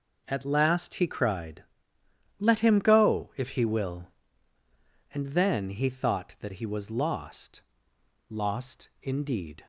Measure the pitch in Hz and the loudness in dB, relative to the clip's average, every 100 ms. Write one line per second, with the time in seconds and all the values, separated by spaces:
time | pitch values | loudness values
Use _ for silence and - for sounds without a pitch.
0 | _ _ - 139 135 147 156 170 - - | _ _ -6 -4 0 2 4 2 -2 -2
1 | 175 - 120 92 80 78 _ _ _ _ | -2 2 0 2 -6 -12 _ _ _ _
2 | _ _ _ _ 208 220 226 208 208 220 | _ _ _ _ 2 4 4 4 6 6
3 | 208 95 - - 123 - 113 110 95 87 | 6 2 -4 -6 -4 0 0 0 -2 -6
4 | 87 _ _ _ _ _ _ _ _ _ | -12 _ _ _ _ _ _ _ _ _
5 | _ 143 139 151 196 123 98 98 131 131 | _ -8 -2 0 2 2 -2 -2 -2 0
6 | 123 95 - - 104 95 110 104 101 113 | 0 0 -4 -10 -10 -6 -4 -4 -4 -2
7 | 156 110 - - - - _ _ _ _ | -2 -2 -8 -12 -12 -14 _ _ _ _
8 | _ _ _ 107 104 107 127 - - _ | _ _ _ -2 -2 -2 -6 -10 -14 _
9 | 135 135 143 110 80 76 | -4 -4 -2 -4 -4 -12